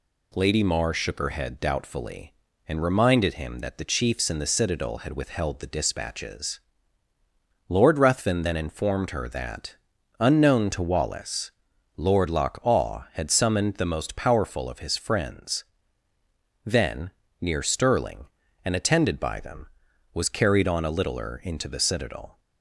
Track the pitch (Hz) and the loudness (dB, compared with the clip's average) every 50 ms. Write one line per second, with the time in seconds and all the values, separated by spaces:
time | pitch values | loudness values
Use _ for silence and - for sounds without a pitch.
0 | _ _ _ _ _ _ - 92 95 98 104 110 104 95 85 82 82 82 80 - | _ _ _ _ _ _ -2 2 2 4 4 4 4 4 2 2 2 0 -2 -2
1 | - - 82 - 73 69 69 80 67 62 62 - - 73 69 69 - - - 69 | -4 -4 -4 -4 -4 -4 -4 -4 -6 -6 -6 -4 -2 -2 -2 -2 -4 -6 -10 -8
2 | 62 - 92 92 87 - _ _ _ _ _ _ _ - 80 80 80 87 92 104 | -8 -8 -12 -14 -16 -20 _ _ _ _ _ _ _ -6 -4 -2 0 2 4 4
3 | 113 127 131 123 98 82 - - 67 60 60 62 - - - - - - - - | 6 6 6 6 4 2 -2 -4 -10 -10 -8 -8 -10 -10 -8 -10 -6 -4 -2 0
4 | 123 117 113 - - - 82 76 73 - - - 117 98 87 67 69 58 57 58 | 0 0 0 0 -2 -4 -2 -4 -2 -2 0 0 0 0 0 -4 -4 -6 -6 -8
5 | - - 69 71 65 - - - 82 76 67 - - - - 76 73 - - - | -8 -8 -8 -8 -8 -8 -6 -4 -4 -4 -4 -6 -12 -8 -6 -4 -4 -2 -4 -4
6 | - 57 - - - - - - - - - - _ _ _ _ _ _ _ _ | -8 -8 -10 -12 -12 -12 -12 -10 -10 -10 -10 -10 _ _ _ _ _ _ _ _
7 | _ _ _ _ _ _ _ _ _ _ _ _ _ _ 87 95 113 151 160 143 | _ _ _ _ _ _ _ _ _ _ _ _ _ _ 4 6 6 6 6 6
8 | 139 127 127 - - 101 87 87 82 82 82 80 78 78 - - 104 101 98 98 | 4 4 4 2 -2 -2 0 0 0 0 -2 -2 -4 -6 -4 -2 -2 0 0 0
9 | 95 - - 69 62 60 - 65 62 58 53 - - - - _ _ _ _ _ | -2 -4 -6 -8 -8 -6 -6 -6 -6 -8 -10 -12 -14 -18 -18 _ _ _ _ _
10 | _ _ _ _ 110 127 151 156 151 147 135 117 107 98 - - 87 82 90 85 | _ _ _ _ 4 6 6 8 6 6 6 4 2 0 -2 -2 -2 0 2 0
11 | 65 53 50 - - - - - - - _ _ _ _ _ _ _ _ _ - | 0 0 -4 -12 -10 -8 -8 -8 -8 -10 _ _ _ _ _ _ _ _ _ -2
12 | 78 92 98 98 92 78 82 80 71 65 - - - 120 120 92 60 55 52 55 | 2 4 4 4 4 2 2 0 0 0 -4 -4 0 2 2 2 2 0 -6 -10
13 | - - _ - 80 78 - - 120 113 110 101 101 104 98 - 92 87 82 78 | -14 -10 _ -8 -4 0 2 2 2 4 2 2 0 0 0 -2 -2 -2 -2 -4
14 | 78 - - - - 127 120 110 92 - - 71 64 64 62 - - - - - | -6 -8 -10 -2 2 2 4 4 2 -2 -4 -8 -8 -8 -8 -10 -6 -6 -6 -6
15 | - - 113 98 73 60 53 - - - - - - _ _ _ _ _ _ _ | -2 -2 -2 -2 -2 -4 -10 -14 -8 -8 -8 -8 -8 _ _ _ _ _ _ _
16 | _ _ _ _ _ _ _ _ _ _ _ _ _ 104 110 120 101 67 53 64 | _ _ _ _ _ _ _ _ _ _ _ _ _ 2 2 2 2 2 -2 -6
17 | 82 92 _ _ _ _ _ _ 87 87 80 71 67 - - - 127 131 120 80 | -10 -10 _ _ _ _ _ _ -2 -2 -2 -2 -2 -2 0 2 2 2 2 2
18 | 60 50 50 - - _ _ _ _ _ _ _ _ 95 90 92 - - 156 165 | 0 -4 -10 -14 -18 _ _ _ _ _ _ _ _ -2 -2 -2 2 2 4 4
19 | 156 107 76 69 - 60 53 52 - 64 - - 69 - _ _ _ _ _ _ | 4 2 2 0 -4 -4 -4 -6 -10 -12 -14 -16 -18 -20 _ _ _ _ _ _
20 | _ _ _ 82 87 - - - 117 101 101 101 92 92 87 85 82 78 80 90 | _ _ _ -4 -4 -2 0 4 4 6 6 6 4 4 2 0 0 0 0 0
21 | 90 76 64 62 55 53 62 - - 92 80 73 - 73 69 73 - - 92 85 | -2 -2 -4 -6 -6 -8 -10 -8 -8 -8 -6 -6 -8 -8 -4 -2 -2 0 0 -2
22 | - - - - - - _ _ _ _ _ _ | -6 -8 -10 -12 -14 -14 _ _ _ _ _ _